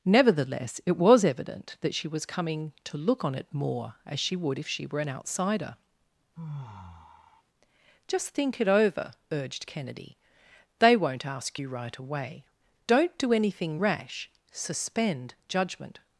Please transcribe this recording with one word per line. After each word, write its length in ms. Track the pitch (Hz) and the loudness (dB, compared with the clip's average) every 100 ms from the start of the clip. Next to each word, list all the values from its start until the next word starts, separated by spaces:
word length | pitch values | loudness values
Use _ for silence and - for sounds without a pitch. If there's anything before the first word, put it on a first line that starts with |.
Nevertheless 760 | 185 220 254 156 131 131 127 - | 6 8 8 4 0 -4 -6 -4
it 120 | - 170 | -2 4
was 260 | 180 247 | 8 8
evident 540 | 180 123 - 98 - - | 6 0 -8 -10 -14 -6
that 120 | - | -4
she 140 | - 151 | -4 -6
was 180 | 156 | -6
coming 480 | - - 165 156 156 _ | -6 -4 -4 -4 -8 _
to 120 | - 151 | -10 -4
look 280 | 170 254 | 0 0
on 120 | 151 | 0
it 120 | 131 - | -4 -6
more 440 | 143 143 123 113 - | -4 -2 -4 -8 -14
as 140 | - 143 | -8 -6
she 160 | - | -4
would 220 | 180 160 135 | -2 -2 -4
if 100 | 151 | -6
she 180 | - | -8
were 140 | 143 147 | -6 -4
an 100 | 147 | -4
outsider. 680 | 131 - - 185 214 123 117 _ _ _ _ _ - 160 143 120 98 92 82 82 - _ _ _ _ _ _ _ _ - | -6 -8 -2 -2 -2 -4 -12 _ _ _ _ _ -14 -10 -10 -12 -14 -18 -20 -20 -20 _ _ _ _ _ _ _ _ -6
"Just 220 | 370 - | -4 -2
think 280 | - 277 233 | -2 -2 0
it 80 | 196 | 4
over," 460 | 202 214 - - - _ | 4 4 0 -8 -12 _
urged 340 | 151 131 - | -6 -4 -8
Kennedy. 520 | - - 123 117 - - _ _ _ - _ _ | -10 -10 -10 -12 -16 -20 _ _ _ -20 _ _
"They 180 | 226 240 | 6 6
won't 280 | 156 131 | 2 -2
ask 360 | 139 135 - - | -8 -8 -8 -8
you 100 | 135 | -8
right 260 | 123 120 | -6 -8
away. 500 | - 131 147 127 175 _ _ _ _ - | -10 -8 -6 -8 -12 _ _ _ _ 4
Don't 280 | 240 349 - | 4 4 0
do 120 | 254 | 2
anything 480 | 226 214 - 170 156 | 4 2 0 -4 0
rash. 540 | 202 147 127 - - _ _ | 0 0 -6 -14 -14 _ _
Suspend 840 | - - - - - 220 139 123 - _ | -10 -8 -6 -4 -2 -2 -2 -8 -16 _
judgment. 500 | 185 185 - - - _ | -2 -2 -6 -14 -18 _